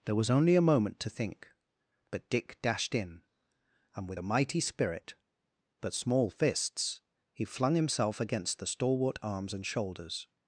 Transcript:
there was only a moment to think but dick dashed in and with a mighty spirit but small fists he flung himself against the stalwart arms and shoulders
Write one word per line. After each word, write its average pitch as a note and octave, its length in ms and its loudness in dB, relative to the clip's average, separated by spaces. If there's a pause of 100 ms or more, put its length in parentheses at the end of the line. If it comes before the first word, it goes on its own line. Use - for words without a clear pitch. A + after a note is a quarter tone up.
there G#2+ 100 0
was A2 160 2
only D#3+ 240 6
a F3 60 8
moment C#3+ 400 4
to - 80 -6
think - 440 -8 (560)
but - 200 -8
dick - 340 -2
dashed - 320 -2
in F2 260 -6 (760)
and F#2+ 140 -8
with F#2 100 -8
a F2 60 -8
mighty C3+ 380 0
spirit - 540 -4 (680)
but G2 120 -6
small B2 380 2
fists - 720 -2 (340)
he A2+ 100 -4
flung C3 300 0
himself B2 460 0
against G#2+ 380 -2
the G2 80 -8
stalwart C3 560 0
arms G2 300 -4
and F#2+ 140 -8
shoulders F2+ 640 -6 (180)